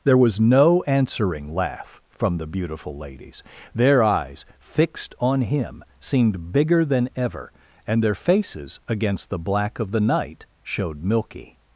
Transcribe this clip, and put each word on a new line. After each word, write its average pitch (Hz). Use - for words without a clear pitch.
There 131
was 117
no 139
answering 98
laugh 82
from 87
the 80
beautiful 78
ladies. 67
Their 127
eyes, 78
fixed -
on 131
him, 120
seemed 95
bigger 156
than 127
ever, 85
and 113
their 104
faces 170
against 104
the 92
black 101
of 98
the 110
night 107
showed 78
milky. -